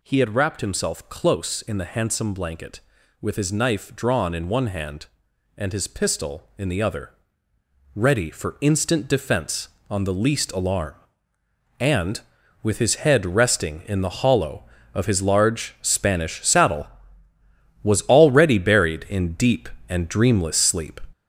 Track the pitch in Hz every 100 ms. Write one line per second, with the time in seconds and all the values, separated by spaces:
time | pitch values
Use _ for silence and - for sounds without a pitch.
0 | _ 135 120 113 151 - 104 90 87 82
1 | - - 175 92 - - - 101 85 113
2 | 113 - 110 92 85 82 - - _ _
3 | _ _ 107 101 92 104 127 101 - -
4 | 117 127 87 85 85 123 123 92 76 73
5 | - _ _ _ _ - 98 98 - -
6 | 202 - 76 71 _ - 95 92 107 80
7 | 64 _ _ _ _ _ _ _ _ -
8 | 123 127 80 - 95 - 143 156 - 165
9 | 123 135 - 104 76 - - _ _ 101
10 | 95 92 123 143 - 95 92 95 73 -
11 | _ _ _ _ _ _ _ _ 131 135
12 | 87 92 _ _ _ _ 110 101 113 -
13 | 156 131 92 95 123 - 82 76 - 98
14 | 92 - 131 123 76 - - - - -
15 | 98 92 98 101 110 117 - - - -
16 | 101 90 80 - - 175 151 76 - -
17 | - - _ _ _ _ _ _ 104 101
18 | - 131 160 127 151 107 90 104 82 78
19 | - 98 87 82 123 101 - - - 90
20 | 82 104 123 107 80 - - 90 78 -
21 | - -